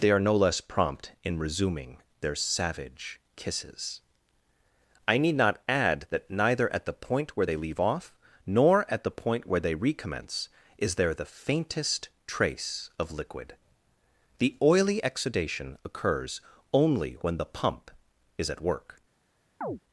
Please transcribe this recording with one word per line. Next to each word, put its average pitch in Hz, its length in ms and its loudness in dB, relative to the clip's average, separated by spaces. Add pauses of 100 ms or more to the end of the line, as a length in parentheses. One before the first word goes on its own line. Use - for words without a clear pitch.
They 104 100 6
are 101 200 4
no 107 40 4
less 95 260 4
prompt 76 500 -2 (120)
in 87 140 -4
resuming 78 600 -2 (240)
their 76 120 -2
savage 76 880 -6 (140)
kisses. - 640 -8 (1040)
I 113 120 4
need 160 160 4
not 110 320 4
add 110 420 0
that - 200 -4
neither 113 440 2
at 90 140 -4
the 85 60 -6
point - 440 -4
where 101 80 2
they 85 140 0
leave 80 240 -4
off 120 320 0 (340)
nor 151 420 6
at 113 140 -4
the 98 80 -2
point 117 360 -4
where 90 120 2
they 82 160 0
recommence 87 760 -6 (280)
is 92 180 -2
there 85 200 2
the 78 100 -6
faintest - 840 -4 (160)
trace - 720 -4
of 80 140 -4
liquid. 73 440 -10 (840)
The 123 240 0
oily 196 420 4
exudation 82 800 -4
occurs 67 580 -4 (300)
only 123 500 4
when 85 180 0
the 80 80 -2
pump - 440 -4 (480)
is 85 120 -4
at 73 120 -8
work. - 380 -4 (920)